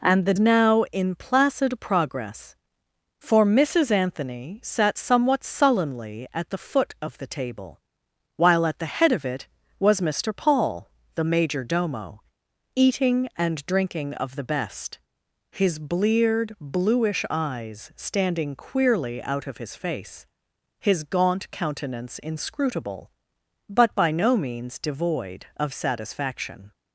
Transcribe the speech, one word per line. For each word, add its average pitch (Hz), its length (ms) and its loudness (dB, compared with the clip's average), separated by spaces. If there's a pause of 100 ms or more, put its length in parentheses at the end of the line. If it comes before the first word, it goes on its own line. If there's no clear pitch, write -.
And 185 240 4
the 196 120 2
now 220 540 4
in 185 240 -2
placid 269 640 0
progress, 135 760 -2 (640)
for 220 260 6
Missus 269 460 4
Anthony 160 720 -2
sat 208 340 0
somewhat 247 460 2
sullenly 127 920 0
at 170 180 -6
the 185 80 -4
foot - 440 -2
of 147 160 -8
the 139 80 -8
table, 110 540 -10 (560)
while 170 280 4
at 160 140 -2
the 165 80 -6
head 320 240 2
of 190 140 0
it 127 240 -6 (320)
was 202 200 4
Mister 175 320 -2
Paul, 147 560 0 (280)
the 160 80 0
major 160 400 0
domo, 120 560 -4 (560)
eating 254 600 2
and 165 300 -2
drinking 180 480 -2
of 131 220 -6
the 139 80 -4
best, 127 560 -4 (500)
his 170 300 0
bleared, 220 800 0
bluish 196 680 0
eyes 120 680 -6
standing 170 580 -2
queerly 180 680 0
out 139 240 -4
of 131 100 -10
his 113 160 -10
face, - 520 -8 (520)
his 185 240 2
gaunt 185 480 0
countenance 131 720 -6
inscrutable, 156 880 -6 (580)
but 226 280 4
by 165 160 2
no 202 240 2
means 123 420 -4
devoid 135 760 -4
of 147 160 -2
satisfaction. 117 1000 -6 (220)